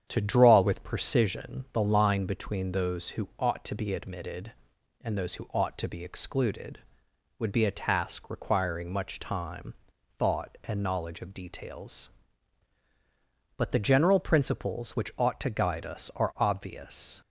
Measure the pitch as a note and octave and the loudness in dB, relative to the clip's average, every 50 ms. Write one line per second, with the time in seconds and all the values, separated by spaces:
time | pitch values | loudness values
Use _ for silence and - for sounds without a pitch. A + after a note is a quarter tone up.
0 | _ _ - A#2 G#2 G#2 - B2 B2 A#2+ A2+ G2+ F#2 G#2 F#2+ - - - - G2+ | _ _ -2 0 0 2 6 8 10 10 10 10 8 4 0 0 -4 -6 -4 -2
1 | - - - B2 A2+ F#2+ - - - - A#2+ B2+ C3 - - A#2 G#2 G#2 G#2+ G#2 | 0 2 4 4 4 2 0 -6 -10 -8 -10 -10 -10 -4 -2 0 2 4 4 4
2 | G#2+ G2+ G2+ G2 G2 F#2 G2 - - - G#2+ F#2+ F#2+ F#2+ F#2 F#2+ F#2 F2+ F2+ F2 | 4 4 2 2 0 -2 -4 -6 -4 -6 -4 -2 -2 -2 0 0 0 0 -2 -4
3 | - - - - G2+ - _ - B2+ B2 - - - - A2+ G#2+ G#2+ G#2 F#2+ F2 | -6 -6 -4 -4 -6 -6 _ -2 0 0 0 -2 -6 -6 -4 -4 -2 -2 -2 -4
4 | - - F2 F2+ F2 F2 E2+ F2+ A2 A2+ - - - _ _ _ _ _ _ _ | -4 -8 -10 -8 -8 -8 -8 -8 -10 -12 -16 -20 -20 _ _ _ _ _ _ _
5 | - A#2 G#2 G2+ F#2 F2 - - - - - G#2+ F#2+ E2 - - - F2+ - E2+ | -6 -4 -2 -2 -2 -4 -6 -8 -10 -6 -2 -2 -2 -2 -2 -6 -6 -6 -6 -8
6 | E2+ - - - - - - C3+ C3 A2 - - - - - - - _ _ _ | -10 -8 -6 -6 -6 -2 -2 0 0 0 -2 -4 -10 -12 -12 -14 -18 _ _ _
7 | _ _ _ _ _ _ _ _ A#2 G#2 G2 A#2 A2 G2+ - - - - G2+ F2+ | _ _ _ _ _ _ _ _ -4 0 2 2 2 2 0 -2 -2 0 0 0
8 | F2 - - - - - A2 - - - A2 F#2+ F#2 F2+ E2+ E2+ E2+ E2+ F#2+ G2 | 0 -4 -8 -10 -8 -12 -12 -12 -2 0 0 2 2 0 -4 -4 -6 -4 -4 -4
9 | F#2+ - - - - - G#2+ F2+ E2+ E2 F2 E2+ - A#2 - - _ _ _ _ | -4 -4 -8 -10 -6 -4 -4 -4 -4 -6 -10 -10 -12 -14 -16 -16 _ _ _ _
10 | _ _ _ _ A#2 G2 E2 D#2 - - - - - - G#2+ G2+ G2+ F#2+ F#2 F2+ | _ _ _ _ 0 0 0 0 -4 -10 -16 -12 -8 -6 -4 -2 -2 -2 -2 -2
11 | E2+ E2+ E2+ - - F2+ F#2+ F#2+ F#2 F2+ - - - - - - G2 A2 - - | -4 -6 -8 -10 -12 -10 -10 -10 -10 -10 -10 -12 -12 -12 -12 -12 -8 -8 -6 -6
12 | - - - - _ _ _ _ _ _ _ _ _ _ _ _ _ _ _ _ | -6 -10 -14 -20 _ _ _ _ _ _ _ _ _ _ _ _ _ _ _ _
13 | _ _ _ _ _ _ _ _ _ _ _ - B2 - - A#2+ G2 C3+ C3+ C3+ | _ _ _ _ _ _ _ _ _ _ _ -6 -4 0 0 0 4 4 4 4
14 | D#3 F3+ G3 F#3 - - D#3+ D3+ C3+ - C3 - - G2+ G2 - A#2 - - A#2+ | 6 4 4 4 4 4 4 4 4 2 -2 -2 -2 -6 -4 -4 -8 -4 -4 -4
15 | G#2 - - - B2+ A#2+ - - - C3 G#2+ - G2+ F2+ E2 E2 - E2 D#2+ - | -4 -4 -2 0 0 0 0 -2 -6 -4 0 0 0 0 0 -4 -8 -10 -8 -6
16 | - - - - A2+ - - - A2+ G#2 G2 G2+ - F#2+ - - - - - - | -8 -8 -2 -2 -2 -2 0 0 2 2 2 -2 -6 -12 -12 -12 -12 -8 -6 -6
17 | - - - - _ _ | -6 -6 -8 -10 _ _